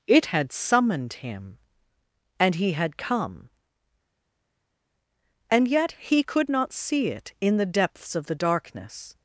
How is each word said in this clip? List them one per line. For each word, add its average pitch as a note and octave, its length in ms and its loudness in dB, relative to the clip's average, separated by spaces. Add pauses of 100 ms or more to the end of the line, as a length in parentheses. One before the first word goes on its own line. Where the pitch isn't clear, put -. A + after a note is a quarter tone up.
It D4 200 6
had D3 240 -2
summoned G3+ 680 0
him, G2 380 -10 (800)
and F#3 160 2
he F#3+ 160 0
had D#3+ 260 -4
come, B2 520 -6 (2000)
and A#3+ 200 4
yet D#4 280 2
he D4 280 2
could D4+ 260 0
not C4+ 240 -2
see C#4+ 340 -2
it G2+ 320 -8
in G#3 180 2
the G3+ 100 0
depths - 480 -2
of D3+ 120 -4
the D#3+ 100 -4
darkness. D#3+ 760 -4 (100)